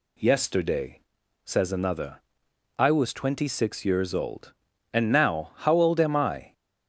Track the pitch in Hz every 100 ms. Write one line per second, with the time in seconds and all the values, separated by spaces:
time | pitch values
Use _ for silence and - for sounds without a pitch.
0 | _ _ 110 131 - 95 82 73 65 -
1 | _ _ _ _ - 107 90 92 92 80
2 | 71 - _ _ _ _ _ - 135 156
3 | 120 - 135 139 147 - 110 - 98 92
4 | 92 90 65 53 - _ _ _ _ 117
5 | 110 139 135 82 78 - - 170 165 165
6 | 156 147 123 69 - _ _ _